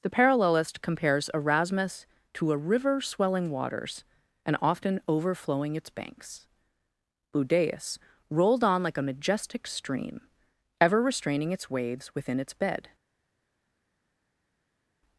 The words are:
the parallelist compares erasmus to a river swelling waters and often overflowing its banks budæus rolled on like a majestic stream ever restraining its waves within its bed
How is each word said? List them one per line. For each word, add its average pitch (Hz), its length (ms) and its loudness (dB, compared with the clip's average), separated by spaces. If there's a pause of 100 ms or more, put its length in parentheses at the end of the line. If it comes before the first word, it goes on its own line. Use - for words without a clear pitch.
the 196 60 -2
parallelist 190 720 4
compares 147 520 0
erasmus 170 720 0 (280)
to 160 160 0
a 147 60 2
river 254 440 0
swelling 185 500 -2
waters - 520 -6 (420)
and 151 160 0
often 175 460 0
overflowing 156 680 -2
its 156 140 -8
banks - 580 -14 (840)
budæus 151 640 0 (320)
rolled 202 340 4
on 185 200 4
like 165 140 -2
a 147 40 0
majestic 143 680 -2
stream - 540 -6 (580)
ever 185 220 6
restraining 156 500 -2
its - 180 -8
waves 127 460 -6
within 131 240 -4
its 135 140 -8
bed - 360 -4 (2250)